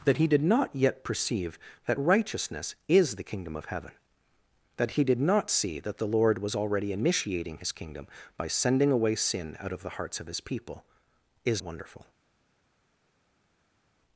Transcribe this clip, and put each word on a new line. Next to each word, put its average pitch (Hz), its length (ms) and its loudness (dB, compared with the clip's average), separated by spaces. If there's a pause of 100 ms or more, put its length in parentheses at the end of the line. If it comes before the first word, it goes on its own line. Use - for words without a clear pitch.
That 127 120 6
he 160 100 4
did 143 160 6
not 226 300 4
yet 131 300 2
perceive - 560 -2 (260)
that 120 140 0
righteousness 143 760 0 (120)
is 156 280 4
the 92 80 -10
kingdom 85 320 -6
of 76 100 -8
heaven; - 260 -8 (880)
that 117 140 0
he 147 120 2
did 123 160 4
not 190 300 2
see 80 300 -2
that 104 180 -6
the 107 100 -2
Lord 110 320 4
was 104 160 -4
already 101 360 0
initiating 95 680 -2
his - 140 -6
kingdom 73 360 -12 (300)
by 82 100 -4
sending 131 440 4
away 110 240 2
sin 80 440 -4
out 92 140 -6
of 90 80 -10
the 92 80 -8
hearts - 300 -8
of 85 80 -10
his 87 120 -8
people, - 460 -10 (580)
is 110 180 0
wonderful. 82 440 -12 (2000)